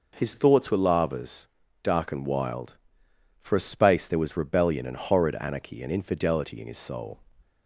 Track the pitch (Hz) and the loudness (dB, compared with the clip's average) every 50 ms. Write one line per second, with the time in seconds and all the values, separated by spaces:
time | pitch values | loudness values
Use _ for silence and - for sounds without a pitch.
0 | _ _ _ - 131 - - - - 143 139 127 - - 107 98 95 92 85 85 | _ _ _ -2 -2 -2 0 4 6 6 6 6 4 2 0 2 4 4 4 4
1 | 82 69 69 62 62 - - - - _ _ _ _ _ _ _ - 101 87 82 | 2 0 -4 -8 -6 -6 -6 -6 -8 _ _ _ _ _ _ _ -2 0 0 0
2 | 80 - 78 69 69 69 67 67 65 62 60 62 62 - - _ _ _ _ _ | 0 -2 -8 -6 -4 -2 -2 -2 -2 -4 -6 -8 -12 -14 -18 _ _ _ _ _
3 | _ _ _ _ _ _ _ _ _ - 107 95 - - - _ 107 101 92 85 | _ _ _ _ _ _ _ _ _ -2 0 2 2 0 2 _ 4 4 6 4
4 | - - 87 80 80 76 - 85 76 69 - 90 87 87 78 67 62 64 64 62 | 0 -2 0 -2 -2 -2 -4 -6 -4 0 2 2 2 2 0 -2 -6 -8 -10 -10
5 | - - 98 92 85 76 - 52 53 73 71 69 - - - 57 65 67 85 101 | -2 2 2 2 2 2 -2 -4 -6 -6 -6 -8 -8 -10 -12 -10 -6 -4 -4 -4
6 | 92 - 95 78 - 82 82 78 69 - 57 55 55 57 57 - - - 67 60 | -4 -6 -4 -2 0 0 0 0 -2 -6 -8 -10 -12 -8 -6 -6 -6 -6 -6 -8
7 | 55 53 53 - _ _ _ - _ _ _ _ _ | -8 -10 -14 -18 _ _ _ -20 _ _ _ _ _